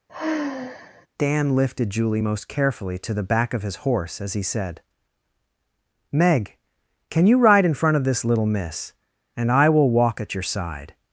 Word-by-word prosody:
Dan 145 -2 0
lifted 130 -4 -1
Julie 110 +1 -1
most 105 -1 -3
carefully 115 -10 -2
to 110 +3 -6
the 105 -1 -3
back 115 +5 0
of 115 - -3
his 100 -2 -6
horse 115 -9 -3
as 100 -1 -6
he 105 - -3
said: 95 -3 -5 1.3
"Meg, 150 - +1 0.5
can 165 +4 +3
you 245 +3 +6
ride 205 -6 +7
in 160 -4 +1
front 155 +1 +2
of 135 - -2
this 130 -3 0
little 115 -2 +1
miss 100 -7 -4 0.4
and 120 0 -1
I 140 +4 +6
will 150 -4 +4
walk 120 -2 +1
at 105 - -6
your 95 -1 -5
side?" 80 -8 -6
115 Hz, 165 wpm, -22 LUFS, 100-145 Hz, 1.3 s, ride